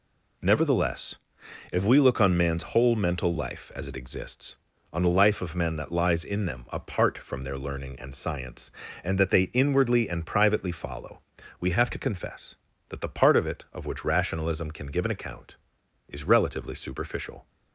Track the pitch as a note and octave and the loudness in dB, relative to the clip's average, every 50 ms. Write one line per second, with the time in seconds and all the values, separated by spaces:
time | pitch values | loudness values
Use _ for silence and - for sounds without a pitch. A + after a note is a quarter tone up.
0 | _ _ _ _ _ _ _ _ - F#2+ G#2+ D3 D#3+ D3 B2+ G2 D2+ B1+ - - | _ _ _ _ _ _ _ _ 2 2 4 4 4 2 2 2 2 0 -2 -4
1 | - - - _ _ _ _ _ - - - - - - - F2+ G2 G#2 B2+ D3 | -4 -6 -6 _ _ _ _ _ -20 -18 -18 -18 -12 -4 -2 0 4 6 6 8
2 | C#3 B2+ A#2+ - G#2+ F#2+ F2+ F2 F2 E2 E2 E2+ - - - A#2+ B2 B2 A#2 A2 | 8 6 6 6 4 6 6 4 4 4 2 0 -4 0 2 4 4 4 4 2
3 | F#2+ F2 F2 F2 F#2+ F2 E2+ D#2 C2+ A1+ - - - - - - C2 C#2+ C2+ C2+ | 2 0 0 2 0 0 0 0 -4 -6 -8 -10 -14 -12 -10 -8 -8 -6 -8 -8
4 | B1+ - - C2+ A1 - - _ - - - _ _ _ _ _ _ _ - F2 | -8 -8 -8 -6 -6 -6 -8 _ -6 -6 -6 _ _ _ _ _ _ _ -2 2
5 | F2+ F2 F2+ F#2+ G2+ G#2+ G#2+ - F#2 E2 D#2+ F2 E2+ E2 D#2+ D2+ D2 - E2+ E2+ | 2 4 4 6 4 4 4 2 -4 -4 -2 -2 -2 0 -2 -4 -6 -2 0 2
6 | F2 F2+ F2 E2+ - - G2+ G#2 G#2 F2 B1+ B1+ B1 - - D#2 - - - - | 2 2 2 0 0 -4 -4 -2 -2 -4 -4 -8 -10 -8 -8 -8 -8 -6 0 2
7 | A#2 G2 - - - - - C2+ C2 C2+ C#2 C2+ C#2 C#2+ C#2 C#2 C2+ C2+ C2 - | 2 2 0 -4 -10 -8 -8 -6 -6 -6 -6 -4 -4 -4 -6 -6 -6 -8 -10 -10
8 | B1 C2+ C2+ - - F2+ D2+ C2+ B1+ B1 A#1 - - - _ - - - - - | -10 -8 -8 -4 -4 -4 -4 -4 -8 -10 -10 -12 -12 -12 _ -16 -16 -16 -16 -8
9 | - F#2 G2 F#2+ G2 - - F#2 F#2+ - - B2 C3+ C#3+ C#3 C#3 C3 A#2 B2 A#2+ | -4 -2 2 2 2 4 4 2 2 2 2 2 2 4 4 2 2 4 2 2
10 | A2+ - E2+ E2 D#2 - - G#2 G#2+ G#2 G#2 - - F2+ E2 - - C2 B1+ A#1 | 2 0 -2 -4 -4 -2 2 4 4 4 4 2 -2 -4 -4 -4 -6 -8 -8 -10
11 | - - - - _ _ _ - - - - _ E2+ F#2+ F2 A2 B2 - - - | -10 -12 -16 -18 _ _ _ -20 -20 -20 -10 _ -2 0 2 2 0 0 -2 -4
12 | - C3 G2+ - - - - - - - - _ _ _ _ _ _ _ - - | -2 -2 -2 -2 -6 -10 -10 -12 -14 -16 -16 _ _ _ _ _ _ _ -8 -6
13 | - - - - C3 C#3+ D3 A#2+ E2+ D#2 D2+ - - _ - - D2 D2+ C#2 - | -6 -8 2 4 4 6 6 4 2 0 -6 -6 -10 _ -12 -8 -6 -6 -6 -2
14 | - D#2 D#2 F2 F#2 - - E2 D#2+ E2 D#2+ D2+ D#2+ D2+ D2 - C#2+ C#2 C#2 F2 | -2 0 2 2 0 0 -4 -2 -2 -2 -2 -2 -4 -6 -6 -8 -8 -2 -2 -2
15 | F2 A2+ G#2+ - - C2 A1+ G#1+ G1+ - - _ _ _ _ _ _ _ _ _ | 0 0 -4 -4 -6 -10 -10 -12 -16 -20 -20 _ _ _ _ _ _ _ _ _
16 | _ - - D2 C#2+ E2+ A2+ A2+ F2+ C#2+ - C#2 B1+ C2 C2 - - - C2 - | _ -14 -12 -8 2 4 4 4 4 2 -2 -6 -6 -6 -6 -6 -6 -6 -6 -6
17 | D#2 - - - - - - G1+ _ _ _ _ _ _ | -6 -6 -6 -6 -6 -8 -12 -14 _ _ _ _ _ _